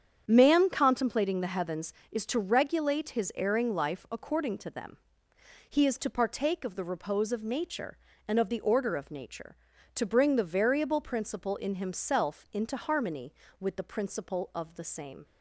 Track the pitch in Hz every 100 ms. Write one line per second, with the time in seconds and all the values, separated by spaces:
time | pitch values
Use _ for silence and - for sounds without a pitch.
0 | _ _ - 233 269 330 370 - 269 254
1 | 254 226 196 190 180 180 165 160 160 -
2 | - 226 - 247 190 240 277 330 294 285
3 | 302 240 190 - 190 220 240 185 147 180
4 | - 226 - 311 294 190 165 - - -
5 | _ _ _ _ - - _ 285 285 247
6 | 262 - 226 - 294 339 240 180 175 180
7 | - 202 208 233 220 269 339 - - -
8 | _ _ - 226 202 226 214 247 254 156
9 | 139 147 120 - - - _ _ - -
10 | 196 233 294 262 180 180 226 285 285 302
11 | - 233 214 190 202 202 202 185 190 180
12 | - 269 151 - _ 202 226 262 - 302
13 | 214 147 127 _ - _ 190 - 185 -
14 | 202 - - 185 180 165 165 - 165 -
15 | 143 - - _